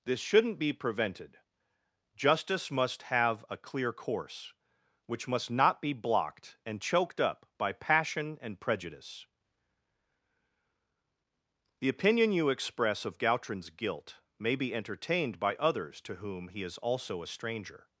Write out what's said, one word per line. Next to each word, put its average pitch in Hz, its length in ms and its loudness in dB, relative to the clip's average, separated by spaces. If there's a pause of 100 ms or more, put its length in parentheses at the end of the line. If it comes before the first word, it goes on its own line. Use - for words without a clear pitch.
This 123 140 0
shouldn't 220 380 4
be 147 160 0
prevented; 107 640 -2 (760)
justice 156 560 2
must 131 320 0
have 117 460 2
a 101 80 -6
clear 127 360 -4
course, - 600 -6 (520)
which 117 220 -6
must 123 240 -2
not 139 300 4
be 147 120 -2
blocked 107 720 0
and 107 160 -6
choked 180 380 0
up 107 260 0 (120)
by 101 140 0
passion 156 720 0
and 107 180 -10
prejudice. 87 680 -4 (2500)
The 131 80 2
opinion 220 420 4
you 165 180 4
express 117 560 0
of 98 140 -4
Gautran's 113 500 0
guilt - 500 -6 (200)
may 117 160 2
be 131 180 -4
entertained 117 680 -2
by 101 160 2
others 127 460 -2
to 107 140 -8
whom 90 320 -8
he 98 160 -8
is 87 160 -8
also 117 420 -4
a 82 60 -10
stranger." - 600 -10 (120)